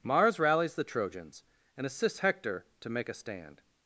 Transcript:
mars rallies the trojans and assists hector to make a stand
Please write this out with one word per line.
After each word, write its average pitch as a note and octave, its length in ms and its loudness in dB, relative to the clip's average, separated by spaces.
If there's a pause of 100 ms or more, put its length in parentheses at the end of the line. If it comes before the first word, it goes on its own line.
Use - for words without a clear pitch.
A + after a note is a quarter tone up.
mars F3+ 360 4
rallies D#3+ 360 4
the D3+ 80 -2
trojans F2+ 600 -4 (340)
and C3 80 -4
assists - 340 -2
hector F#3 460 -2 (140)
to A#2 100 -10
make A#2 200 -2
a A2 40 -8
stand E2+ 480 -12 (240)